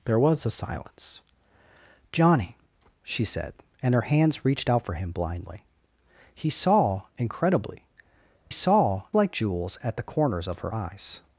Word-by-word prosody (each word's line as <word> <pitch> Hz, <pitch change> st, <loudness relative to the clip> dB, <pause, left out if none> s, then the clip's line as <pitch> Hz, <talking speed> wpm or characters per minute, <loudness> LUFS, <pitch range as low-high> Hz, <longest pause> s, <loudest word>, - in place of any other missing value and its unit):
There 110 Hz, -1 st, +2 dB
was 150 Hz, -1 st, +3 dB
a -, -, -1 dB
silence. -, -, -4 dB, 0.9 s
"Johnny," 165 Hz, -, +3 dB, 0.5 s
she -, -, -3 dB
said, -, -, -1 dB, 0.3 s
and 125 Hz, -1 st, +2 dB
her 120 Hz, -2 st, +1 dB
hands 155 Hz, 0 st, +3 dB
reached 135 Hz, -1 st, 0 dB
out 120 Hz, -2 st, +2 dB
for -, -, -7 dB
him 85 Hz, +1 st, -7 dB
blindly. 85 Hz, 0 st, -7 dB, 0.7 s
He 155 Hz, -, -4 dB
saw, 185 Hz, -, +4 dB, 0.2 s
incredibly, 115 Hz, -3 st, -1 dB, 0.6 s
saw 95 Hz, 0 st, +4 dB
like 210 Hz, -3 st, +4 dB
jewels 90 Hz, -3 st, -3 dB
at 115 Hz, -, -3 dB
the 120 Hz, -, -9 dB
corners 110 Hz, -, -1 dB
of 90 Hz, -, -8 dB
her -, -, -7 dB
eyes. 100 Hz, -3 st, -6 dB
115 Hz, 140 wpm, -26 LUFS, 95-150 Hz, 0.9 s, saw